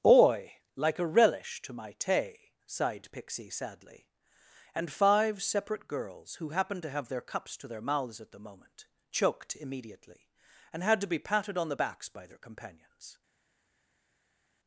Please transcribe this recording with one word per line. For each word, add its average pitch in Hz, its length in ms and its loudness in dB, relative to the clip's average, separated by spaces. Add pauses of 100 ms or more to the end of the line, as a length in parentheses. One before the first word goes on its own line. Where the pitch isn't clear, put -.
"Oi 160 520 8 (200)
like 156 220 0
a 180 80 0
relish 160 560 4
to - 120 -12
my 110 180 -10
tay!" 127 600 -2 (120)
sighed 113 460 -4
Pixie 117 380 -12
sadly, 95 600 -12 (640)
and 165 200 -6
five 208 500 4
separate - 460 -4
girls 104 460 -8
who 156 140 -8
happened 185 340 -2
to 156 60 -8
have 135 200 -6
their 127 100 -4
cups - 380 -8
to - 100 -16
their 110 140 -8
mouths 127 400 -4
at 107 100 -16
the 104 80 -18
moment, 104 480 -20 (240)
choked - 460 0
immediately, 117 720 -12 (420)
and 170 120 -6
had 208 180 2
to 196 60 -2
be 165 120 -2
patted 202 380 -2
on 170 100 -2
the 151 80 -2
backs - 380 -4
by 92 160 -16
their 92 120 -20
companions. - 800 -18 (1500)